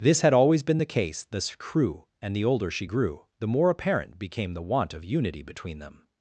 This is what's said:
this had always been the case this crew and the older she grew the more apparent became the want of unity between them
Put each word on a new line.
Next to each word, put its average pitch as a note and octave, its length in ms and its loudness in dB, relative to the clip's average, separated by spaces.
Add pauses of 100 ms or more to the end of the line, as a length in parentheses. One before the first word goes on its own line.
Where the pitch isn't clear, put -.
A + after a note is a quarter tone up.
this D3+ 200 4
had D3+ 120 6
always C#3 300 6
been D#3 160 0
the D#3 80 0
case E2+ 440 -2
this - 240 -6
crew - 520 -2 (160)
and G2+ 120 -4
the G#2 80 0
older G#2+ 280 2
she - 160 -6
grew F2+ 400 -2 (160)
the A2 80 -2
more D3 200 2
apparent C#3+ 480 -2
became F#2 380 -6
the E2+ 80 -8
want G2+ 320 -2
of E2 100 -12
unity F#2+ 380 -4
between D2+ 380 -12
them D2+ 280 -18 (140)